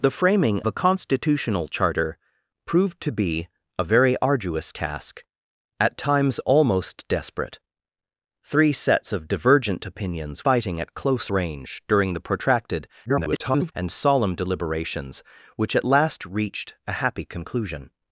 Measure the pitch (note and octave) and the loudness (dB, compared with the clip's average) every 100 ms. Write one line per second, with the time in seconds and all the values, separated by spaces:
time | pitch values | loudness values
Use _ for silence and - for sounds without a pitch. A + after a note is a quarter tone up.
0 | C#3 - F#3 G3+ C3 G2+ A2 - F3+ F#3+ | 0 2 2 4 2 2 -2 0 0 0
1 | - C3+ D#3+ D3 - F#2+ D#2 - F#2 E2+ | -2 -2 0 0 0 -2 -2 0 0 2
2 | D#2+ - _ _ _ _ - E3+ F#3+ - | -2 -6 _ _ _ _ 0 0 0 -2
3 | D3+ G#2+ F#2 D#2+ E2 _ _ - F2 A2+ | -4 0 0 -2 -6 _ _ -6 2 4
4 | B2+ B2+ C3+ C#3 F#2 D#2 - - D2+ C#2+ | 4 2 0 0 0 -4 -4 -6 -6 -4
5 | - - _ _ _ _ _ _ A2 - | -8 -10 _ _ _ _ _ _ 0 0
6 | C#3+ C#3+ C#3 - - C#3+ C#3 F#2+ - - | 0 2 2 0 2 4 4 2 0 -10
7 | - F2 - - C2 - _ _ _ _ | -4 -4 -4 -6 -8 -10 _ _ _ _
8 | _ _ _ _ - D3 D#3 C#3 - G#2+ | _ _ _ _ 0 2 4 2 2 2
9 | - F#2+ D#2 F2 B2 C#3 A2 F2+ - - | 2 -6 -2 0 4 4 2 -4 -6 -6
10 | F#2+ E2+ D2+ D2 C3+ B2+ G#2+ E2 E2 - | -6 -4 -6 -2 0 2 0 -4 -6 -4
11 | C#3 B2+ - G2 F2 C#2+ C2 - - G#2 | -2 -2 0 -2 -2 -6 -12 -14 0 2
12 | F#2+ E2+ - F#2+ - A#2+ - E2 - _ | 2 -2 -4 -2 2 2 0 -6 -6 _
13 | - C3+ D2+ D#2+ - C3 E3 - F2+ - | -2 -2 0 -2 0 0 0 -4 -2 0
14 | C#3+ C#3 G2+ E2+ F#2 F2 E2+ D#2+ D#2+ - | 2 2 2 0 -2 -2 -2 -4 -4 -6
15 | C#2 - - - - - G#2+ - B2 C3+ | -6 -8 -10 -20 -18 -4 0 0 4 4
16 | D#3 - F2 G2+ G#2+ - - _ - - | 2 -2 -4 -4 -2 -4 -12 _ -8 -4
17 | C3 - E2+ F2 E2 B2 G2+ D2+ C#2 _ | -4 -4 -8 -10 -6 -4 -4 -8 -12 _
18 | _ | _